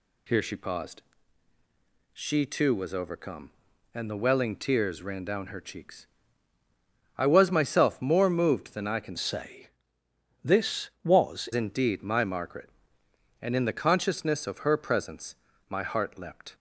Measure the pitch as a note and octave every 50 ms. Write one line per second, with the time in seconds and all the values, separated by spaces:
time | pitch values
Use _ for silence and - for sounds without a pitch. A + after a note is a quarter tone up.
0 | _ _ _ _ _ - A#2+ A2 - - G#2+ F#2+ - G2+ F2+ F2 D#2 - - -
1 | _ _ _ _ _ _ _ _ _ _ _ _ _ _ _ _ _ _ _ _
2 | _ _ _ - - - D3+ D3+ C#3 C3+ - - D3+ C#3 A#2+ F#2+ F#2+ E2 F#2+ F#2
3 | F2+ E2 E2+ - - G2+ F2 D2+ C#2+ C2 _ _ _ _ _ _ _ _ _ A#2+
4 | A2+ G#2+ G#2+ G2+ A2 B2+ C3+ C3+ B2 A2 G2+ - - - C3+ A#2+ G#2 F#2+ E2 D2+
5 | F2 G2 G2 F#2+ F2+ F#2+ G#2 G2+ F#2+ F2+ - F#2 - - - F2 D#2 - - -
6 | - _ _ _ _ _ _ _ _ _ _ _ _ _ _ _ _ _ _ _
7 | _ _ _ - B2+ C#3+ D3+ F#3 F#3+ E3 F3+ D#3+ C#3+ - - F3 D3 A2 - -
8 | B2+ C3+ D#3+ F#3 G3 F#3 F3 E3+ E3+ E3 C3+ G2 - - - G#2+ G2+ G#2 A2 A2
9 | - - F2+ - - - - D#2 C#2 - - - - _ _ _ _ _ _ _
10 | _ _ _ _ _ _ _ _ - B2+ F3 A3+ G#3 - - - - - _ _
11 | _ E3 F#3 F#3 - - D#2+ - - - - A#2+ A2+ G2+ - C3 C3 A#2 G2 E2+
12 | - G2 A2 A#2 A2+ G2 F#2 F2 E2+ - - - - _ _ _ _ _ _ _
13 | _ _ _ _ _ _ _ _ - A#2+ B2 B2+ B2+ A2 - - - D#3 F3+ F3
14 | - G3+ E3 - - D#3+ D3+ - - - F#2 - - D3 D3+ D3 - - B2+ G#2
15 | - - D#2 C#2+ - - - _ _ _ _ _ _ _ G2+ F#2+ G2 - - A2+
16 | G2+ - - F#2+ F2+ E2 - _ - - - _